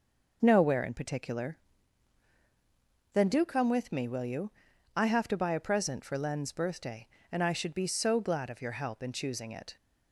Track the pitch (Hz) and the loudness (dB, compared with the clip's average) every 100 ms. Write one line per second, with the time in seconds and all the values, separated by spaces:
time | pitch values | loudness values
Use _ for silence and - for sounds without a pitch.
0 | _ _ _ _ 233 214 151 131 120 123 | _ _ _ _ 8 8 6 2 -2 -6
1 | 135 135 - 120 123 160 _ _ _ _ | -6 -6 -4 -4 -4 -8 _ _ _ _
2 | _ _ _ _ _ _ _ _ _ _ | _ _ _ _ _ _ _ _ _ _
3 | _ 202 196 262 339 262 240 247 - 151 | _ 2 4 4 2 2 2 0 0 -4
4 | 120 127 123 131 208 _ _ _ _ - | -2 -4 -4 -4 -6 _ _ _ _ 0
5 | 220 233 220 196 175 160 - 208 170 127 | 2 2 0 -2 0 -2 0 0 0 -6
6 | - 139 147 147 143 - 175 170 131 113 | -6 -4 -2 -4 -6 -4 -4 -4 -10 -12
7 | 113 _ _ 175 175 165 175 170 185 - | -16 _ _ -2 0 0 -4 -4 -4 0
8 | 220 226 202 160 123 120 120 113 135 110 | 2 2 0 -2 -4 -8 -8 -6 -6 -6
9 | 127 - 139 117 113 110 - - _ _ | -8 -6 -6 -6 -8 -12 -14 -20 _ _
10 | _ | _